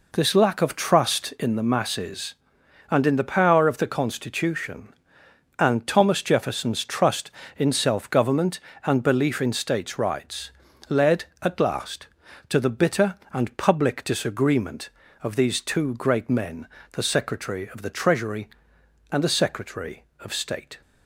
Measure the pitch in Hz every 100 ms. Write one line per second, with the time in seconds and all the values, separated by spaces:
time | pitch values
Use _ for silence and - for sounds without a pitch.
0 | _ - 151 190 208 - 160 - - 170
1 | 127 - - - 127 110 113 123 110 -
2 | 87 - - - _ _ _ _ - 151
3 | 147 135 139 - 180 165 156 135 147 -
4 | 123 - 120 - 165 156 - - 104 _
5 | _ _ - _ _ - 143 117 - 202
6 | 196 190 - 135 - - 117 107 - -
7 | 175 - - - - - 147 131 135 104
8 | - 139 120 139 185 - - - - 135
9 | 131 127 147 123 131 - - 120 90 -
10 | 104 73 - - - _ _ _ - 139
11 | 143 170 - _ 180 - 135 67 - -
12 | - _ - - _ 143 127 117 170 -
13 | 202 - - 139 120 - - 165 139 -
14 | - 120 123 101 139 139 92 76 - _
15 | _ _ 117 107 123 110 - 170 147 117
16 | 131 117 117 120 90 82 - - - -
17 | - 143 - - - 95 98 120 101 -
18 | 180 143 110 107 104 _ _ _ _ _
19 | _ 143 156 - 170 - 101 - 82 -
20 | _ _ - - - - - - _ _